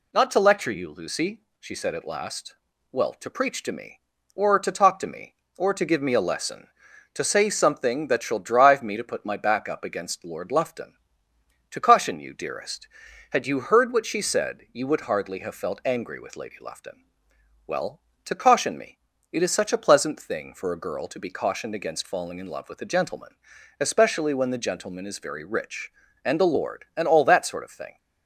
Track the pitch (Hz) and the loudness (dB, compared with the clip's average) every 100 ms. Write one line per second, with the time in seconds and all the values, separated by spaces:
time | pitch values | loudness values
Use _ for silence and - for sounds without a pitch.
0 | _ 202 269 220 196 202 131 98 85 78 | _ 0 2 6 6 4 0 -6 -8 -12
1 | 80 - 175 226 _ _ - 98 92 82 | -10 -4 -4 -6 _ _ -14 -6 -4 -4
2 | - 76 87 - - _ _ _ _ 131 | -8 -8 -8 -10 -14 _ _ _ _ -2
3 | 95 - - - 262 - - 80 52 - | -2 -4 -14 -4 -4 -4 -8 -10 -14 -20
4 | _ _ _ - 202 196 196 185 190 180 | _ _ _ -2 2 2 0 4 4 4
5 | - - - _ _ - 190 190 156 160 | -8 -8 -18 _ _ -4 -2 -2 0 0
6 | 139 120 87 78 - - - _ - - | 2 2 2 -4 -6 -10 -20 _ -20 -20
7 | _ - 143 208 208 - 160 147 123 131 | _ -4 2 2 2 4 2 2 -2 -2
8 | 156 120 - 110 - 117 139 135 113 104 | 0 -2 0 -6 2 8 8 8 0 -8
9 | 120 113 104 98 107 107 92 - 95 87 | -8 -8 -6 -2 0 0 -2 -8 -8 -8
10 | 85 - 87 82 92 139 160 - 73 _ | -8 -10 -10 -10 -2 -2 -2 -10 -16 _
11 | _ _ _ _ _ _ _ 147 - 226 | _ _ _ _ _ _ _ -2 4 4
12 | - 85 69 - 80 62 - - - - | 4 -8 -12 -10 -10 -10 -12 -14 -14 -20
13 | - - - 143 120 139 120 226 247 247 | -20 -20 -4 -4 -2 -4 4 4 6 0
14 | 220 220 - 101 67 62 _ 117 131 151 | -2 -4 0 0 -2 -8 _ -8 -2 -2
15 | - 104 98 95 101 - 92 - 135 123 | 0 -2 -2 -8 -10 -6 -6 -4 -2 -2
16 | 104 67 58 - 62 - 60 60 - - | -6 -12 -14 -14 -14 -12 -16 -14 -18 -20
17 | _ _ _ _ _ _ - 73 101 139 | _ _ _ _ _ _ -8 -6 -6 -10
18 | _ _ - 180 254 240 - 73 58 _ | _ _ -10 2 6 6 4 -6 -12 _
19 | _ _ _ 160 175 - 208 - - 143 | _ _ _ -2 0 0 0 0 6 6
20 | 160 - - 82 69 - 92 85 90 71 | 6 -6 -8 -10 -10 -6 -4 -4 -6 -6
21 | 82 - 92 - 107 95 113 104 87 80 | -8 -10 -10 -2 -2 -2 -6 -6 -6 -8
22 | - 92 87 90 92 69 - - 107 175 | -6 -6 -6 -10 -8 -10 -10 -12 -2 -2
23 | 175 - - _ _ - - _ 139 - | -2 -6 -14 _ _ -20 -20 _ 0 4
24 | 220 - 151 135 127 127 110 92 101 90 | 4 4 -2 0 -2 -2 -4 -6 -10 -12
25 | 98 98 73 76 82 110 - - - _ | -12 -10 -10 -10 -6 -6 -6 -12 -14 _
26 | _ _ 120 160 185 127 67 - - - | _ _ -2 2 4 2 -2 -6 -12 -4
27 | 165 156 131 175 - 80 60 - - _ | 4 6 6 4 4 -8 -10 -14 -16 _
28 | _ _ | _ _